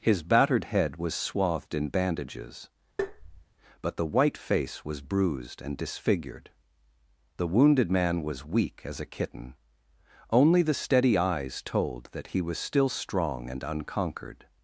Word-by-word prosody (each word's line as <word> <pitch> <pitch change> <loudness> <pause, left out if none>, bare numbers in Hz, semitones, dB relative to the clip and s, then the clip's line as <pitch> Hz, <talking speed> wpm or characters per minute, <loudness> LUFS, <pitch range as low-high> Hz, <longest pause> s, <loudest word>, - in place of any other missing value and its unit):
His 100 -7 +3
battered 85 - +5
head - - 0
was 85 -1 -3
swathed 85 -8 -1
in 75 -1 -1
bandages, 90 +1 -4 1.1
but - - -3
the 85 - -1
white 80 - +3
face - - -2
was 75 -2 -6
bruised 70 -6 -2
and 70 +1 -6
disfigured. 80 - -3 0.9
The 90 - -1
wounded 130 - +6
man 90 -2 +2
was 75 -3 -6
weak 100 +8 -1
as - - -8
a - - -5
kitten; 60 +2 -8 0.7
only 155 +9 +7
the 155 -2 +2
steady 130 - +3
eyes 85 -8 -1
told - - -3
that - - -10
he 95 - +1
was 85 -1 -4
still 135 - +2
strong 75 - -3
and 65 +2 -7
unconquered. 75 +1 -5
85 Hz, 145 wpm, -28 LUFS, 75-100 Hz, 1.1 s, only